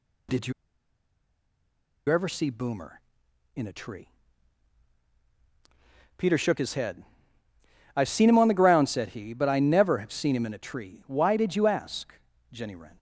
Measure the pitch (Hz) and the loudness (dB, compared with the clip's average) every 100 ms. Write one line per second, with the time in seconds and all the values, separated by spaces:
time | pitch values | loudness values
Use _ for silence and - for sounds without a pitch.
0 | _ _ - 127 123 - _ _ _ _ | _ _ -4 -4 -4 -10 _ _ _ _
1 | _ _ _ _ _ _ _ _ _ _ | _ _ _ _ _ _ _ _ _ _
2 | - 170 180 - 151 113 123 107 78 - | 0 0 -2 -4 -6 -4 -8 -8 -12 -20
3 | _ _ _ _ _ - 107 92 - 90 | _ _ _ _ _ -10 -10 -10 -14 -16
4 | - _ _ _ _ _ _ _ _ _ | -18 _ _ _ _ _ _ _ _ _
5 | _ _ _ _ _ _ _ _ _ - | _ _ _ _ _ _ _ _ _ -20
6 | _ - 180 160 - 156 131 143 110 87 | _ -2 0 2 2 0 -2 -4 -6 -8
7 | - _ _ _ _ _ _ _ _ - | -20 _ _ _ _ _ _ _ _ -2
8 | 139 - 220 226 226 185 185 165 139 131 | -2 4 6 6 4 6 6 6 2 -2
9 | 107 113 104 120 139 139 143 170 196 123 | -6 -10 -12 -4 0 2 4 4 4 0
10 | 107 - 151 127 113 104 - 131 95 90 | -4 -6 -2 -2 -4 -8 -12 -12 -12 -18
11 | - 135 175 214 220 196 214 190 80 - | -8 0 0 2 0 2 0 0 -6 -12
12 | - - _ _ _ 113 110 90 78 78 | -14 -20 _ _ _ -12 -12 -12 -18 -20